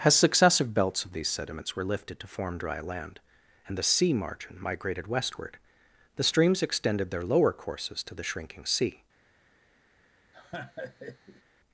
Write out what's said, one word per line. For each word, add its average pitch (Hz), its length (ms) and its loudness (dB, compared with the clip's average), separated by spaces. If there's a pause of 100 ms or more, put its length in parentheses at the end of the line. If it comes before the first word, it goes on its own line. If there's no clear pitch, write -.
As 151 120 8
successive 156 580 6
belts 95 320 2
of 92 80 -14
these 78 160 -4
sediments 78 460 -8
were 92 100 -4
lifted 95 340 -4
to - 80 -14
form 90 300 -6
dry 78 220 -4
land 82 400 -8 (480)
and 98 100 -4
the 92 60 -2
sea 180 300 4
margin 90 480 -4
migrated 90 480 -4
westward, - 480 -4 (580)
the 143 80 -2
streams 175 400 6
extended 101 480 0
their 87 140 -2
lower 127 260 6
courses - 540 -8
to - 100 -12
the 85 80 -8
shrinking - 420 -8
sea. - 380 -2 (2750)